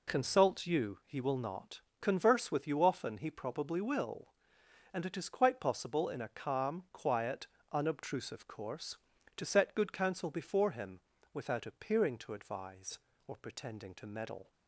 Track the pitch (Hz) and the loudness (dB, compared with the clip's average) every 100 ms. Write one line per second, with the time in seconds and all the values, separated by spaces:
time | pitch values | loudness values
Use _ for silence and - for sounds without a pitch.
0 | - 143 - 196 190 - 175 165 107 98 | 0 -2 4 6 6 4 0 2 2 -4
1 | _ 139 127 135 110 95 - - _ _ | _ -2 0 0 -2 -6 -10 -20 _ _
2 | - 190 214 240 - 143 147 147 180 180 | 0 6 6 6 2 -2 0 4 4 4
3 | 123 107 156 - 131 120 143 170 214 277 | -6 -4 -8 -6 -6 -4 -2 -2 0 -2
4 | 117 - - _ _ _ _ - - 185 | -2 -6 -14 _ _ _ _ -20 -10 -6
5 | 165 - - - 254 254 139 - 123 151 | -6 -6 -10 4 4 4 -2 -2 -2 -2
6 | 180 131 110 - - 131 135 170 180 - | 0 -4 -8 -6 -2 0 0 -4 -12 -4
7 | 151 117 117 143 - _ _ 151 151 147 | 2 2 0 -4 -10 _ _ 0 0 -2
8 | - 131 - 117 - - 107 147 - - | -4 -6 -6 -12 -14 -8 -8 -6 -10 -12
9 | _ _ - - 165 202 190 - 208 - | _ _ -18 -10 4 4 4 0 0 2
10 | 190 185 170 165 - 196 202 120 95 92 | 0 0 -4 -6 0 2 2 0 -8 -10
11 | _ _ _ 151 - 120 110 _ - 220 | _ _ _ -8 -2 -4 -4 _ 0 2
12 | 175 123 - 104 - 98 95 95 92 - | 2 0 -8 -10 -6 -6 -6 -12 -12 -14
13 | _ _ - 113 113 - 123 110 98 92 | _ _ -14 -12 -12 -10 -8 -8 -10 -12
14 | 107 107 110 98 95 _ | -10 -8 -6 -8 -12 _